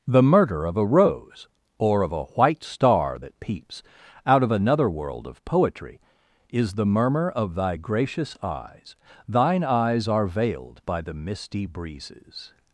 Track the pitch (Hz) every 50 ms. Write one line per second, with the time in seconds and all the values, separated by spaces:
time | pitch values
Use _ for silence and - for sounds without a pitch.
0 | _ - 123 135 131 139 165 202 196 117 90 76 78 85 85 107 104 101 131 180
1 | 202 175 - 62 - - - - - _ _ _ _ _ _ _ 110 107 104 101
2 | 95 78 82 78 67 - - - 120 147 165 _ - - - - 135 127 113 87
3 | 73 67 65 64 - 69 _ _ - - 107 82 _ _ - - _ _ _ -
4 | - - - - _ 131 135 135 127 113 113 101 98 113 147 151 143 104 80 76
5 | 73 71 62 60 57 64 67 _ _ - 160 180 170 - - - - 60 57 _
6 | _ _ _ _ _ _ _ _ _ _ - 120 120 101 95 110 107 101 101 107
7 | 120 131 139 156 170 180 - 120 107 92 82 95 95 92 87 82 80 - 107 110
8 | 120 - - - 151 - - - - 92 78 65 60 - - - _ - - _
9 | _ - - - - - 107 120 127 160 185 185 170 131 123 117 117 117 117 120
10 | 104 113 107 110 107 95 85 107 117 117 82 65 64 62 - - _ - 87 82
11 | 78 82 78 76 78 90 104 - - - - 104 98 87 76 87 85 80 76 67
12 | - - - - - - - - - - _ _ _ _